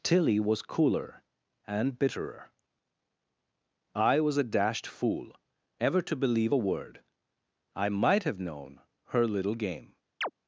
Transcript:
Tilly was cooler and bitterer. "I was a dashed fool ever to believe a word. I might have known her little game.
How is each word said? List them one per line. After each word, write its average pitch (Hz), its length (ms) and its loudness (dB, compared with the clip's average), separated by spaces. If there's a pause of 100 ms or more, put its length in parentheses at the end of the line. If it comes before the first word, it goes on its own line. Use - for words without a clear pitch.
Tilly 151 360 4
was 107 220 2
cooler 98 600 0 (440)
and 117 320 -2
bitterer. 85 500 -2 (1400)
"I 120 260 4
was 151 180 2
a 143 60 2
dashed 110 440 -2
fool 90 480 -4 (440)
ever 147 220 2
to - 140 -4
believe 120 400 2
a 143 40 2
word. 82 460 -4 (720)
I 101 140 -2
might 123 340 2
have 110 160 -4
known 71 420 -8 (260)
her 120 200 0
little 101 300 -2
game. 92 400 -8 (520)